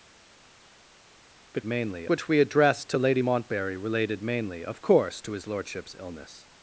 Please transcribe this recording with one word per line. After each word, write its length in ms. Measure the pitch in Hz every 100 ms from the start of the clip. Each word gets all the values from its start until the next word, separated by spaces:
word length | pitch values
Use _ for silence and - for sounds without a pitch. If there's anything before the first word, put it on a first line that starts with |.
| _ - - - - - - - - - - - - - -
'The 80 | -
mainly 420 | 107 120 113 90 82
which 180 | 170 -
we 140 | 151
addressed 480 | 131 147 147 - -
to 80 | 139
Lady 240 | 131 131
Montbarry 580 | 127 123 110 104 95 95
related 460 | 107 113 107 104
mainly, 420 | 110 120 107 85
of 160 | 85 110
course, 400 | - 175 92 -
to 100 | -
his 160 | 104 104
lordship's 480 | 104 92 92 - -
illness. 480 | 92 80 - - - -